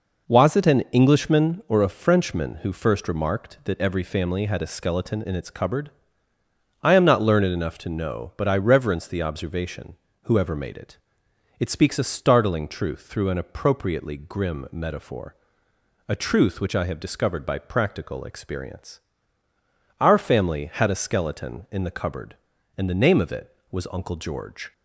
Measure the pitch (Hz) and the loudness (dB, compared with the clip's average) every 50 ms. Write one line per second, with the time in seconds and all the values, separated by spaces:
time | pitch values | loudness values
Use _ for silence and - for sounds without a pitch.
0 | _ _ _ _ _ - 120 120 135 156 - 202 180 170 139 120 - - - 123 | _ _ _ _ _ 4 6 8 8 8 4 4 4 4 4 4 2 2 6 6
1 | 131 135 147 143 - - 160 151 156 160 170 190 - _ 113 107 101 92 - - | 8 8 6 4 4 2 4 4 4 2 0 -4 -4 _ 2 2 2 2 0 -2
2 | - - 175 180 175 - - 90 73 62 - 78 - 98 92 - - 117 101 95 | 2 4 4 4 2 0 -4 -4 -4 -4 -6 -6 -6 -6 -6 0 0 0 0 0
3 | - - 85 78 78 78 92 - - - - _ _ - 95 - 98 95 90 95 | -2 -6 -4 -2 -2 -2 -2 -4 -6 -14 -20 _ _ -6 -4 -2 -2 -2 -2 -2
4 | 90 - - 101 90 87 90 98 104 104 107 87 80 82 - - - 90 85 90 | -6 -2 -2 -2 -2 0 -2 -2 -2 -2 -4 -4 -6 -8 -10 -6 -6 -4 -4 -4
5 | 90 - 107 107 110 90 92 87 - - _ - 95 90 113 139 147 - _ _ | -4 -6 -8 -6 -4 -4 -6 -6 -6 -10 _ -6 -4 -4 -4 -6 -8 -10 _ _
6 | _ _ _ _ _ _ _ _ _ _ _ _ _ _ _ _ - 147 180 190 | _ _ _ _ _ _ _ _ _ _ _ _ _ _ _ _ 2 4 4 6
7 | 180 170 135 95 107 110 107 107 98 92 90 85 85 82 - - - 92 80 80 | 6 6 4 4 4 4 4 4 4 2 0 -2 -4 -6 -6 -8 -10 -8 -6 -4
8 | 82 76 57 57 58 - _ - 101 101 98 98 95 113 131 139 127 110 90 82 | -6 -6 -6 -8 -10 -12 _ -4 -2 0 0 0 4 6 4 4 4 2 -2 -2
9 | - - - 85 82 78 76 - - 80 90 87 90 87 - - - - 90 _ | -4 -6 -6 -4 -4 -4 -4 -6 -10 -6 -4 -6 -6 -6 -8 -14 -16 -18 -20 _
10 | _ _ _ _ _ - 117 101 90 82 80 73 67 57 50 - - _ - _ | _ _ _ _ _ 2 2 2 2 0 -4 -6 -6 -10 -12 -14 -18 _ -20 _
11 | _ _ _ _ _ _ _ _ _ _ _ _ 120 - - - 156 135 - - | _ _ _ _ _ _ _ _ _ _ _ _ -4 -4 2 2 2 2 2 -2
12 | 127 - - - _ 139 123 120 107 101 87 80 76 76 - - 104 80 - - | -4 -4 -4 0 _ 6 6 6 4 2 -2 -2 -6 -8 -6 -6 -4 -6 -6 -8
13 | - - - 117 98 95 92 90 - _ _ - - 143 135 - - 95 82 73 | -12 -8 -4 -2 -2 0 -2 -2 -6 _ _ -2 0 0 0 0 -2 -4 -4 -4
14 | 62 73 76 71 73 - - 101 98 90 80 69 65 - - 82 82 80 73 71 | -6 -8 -10 -10 -12 -10 -6 -4 -4 -4 -4 -6 -10 -10 -8 -6 -6 -6 -6 -8
15 | - - 67 62 - - _ _ _ _ _ _ _ _ _ _ _ _ _ _ | -10 -12 -12 -12 -12 -14 _ _ _ _ _ _ _ _ _ _ _ _ _ _
16 | _ - 104 - - - - 220 143 98 - - 101 95 - 98 87 90 85 76 | _ -8 -6 -6 -2 0 2 4 4 2 2 -4 -6 -2 -2 -2 -2 -2 -6 -8
17 | - - - - - 101 87 78 67 - 71 71 _ _ - 127 110 101 - - | -8 -10 -6 -4 -4 -2 -2 -4 -6 -6 -6 -6 _ _ -2 -2 -2 -2 -6 -10
18 | - - - 65 67 - - - - - 78 69 67 58 - - _ - - _ | -10 -10 -12 -10 -10 -12 -16 -18 -12 -10 -10 -10 -10 -12 -16 -18 _ -20 -20 _
19 | _ _ _ _ _ _ _ _ _ _ _ _ _ _ _ _ _ _ _ _ | _ _ _ _ _ _ _ _ _ _ _ _ _ _ _ _ _ _ _ _
20 | - 165 208 202 - - 135 110 95 85 80 73 73 78 - - 113 101 95 - | 4 4 4 4 4 2 2 2 2 0 -2 -4 -6 -10 -2 -2 0 0 0 -4
21 | - - - 98 82 78 71 - - 64 58 58 95 _ 104 98 92 87 - - | -4 -2 -2 -2 -2 -4 -6 -8 -10 -10 -10 -14 -14 _ -6 -4 -4 -4 -6 -6
22 | - 85 69 65 53 55 - _ _ _ _ _ _ _ _ - 98 92 90 92 | -6 -6 -6 -8 -14 -14 -18 _ _ _ _ _ _ _ _ -4 -4 -2 0 2
23 | 117 165 190 135 85 - - - - _ _ _ _ _ - 92 87 - - 90 | 4 4 4 4 2 0 -6 -10 -10 _ _ _ _ _ -8 -8 -6 -6 -8 -8
24 | 85 - 90 80 - 87 71 62 50 53 - - - - _ _ | -6 -6 -8 -6 -6 -8 -8 -8 -10 -12 -14 -16 -16 -18 _ _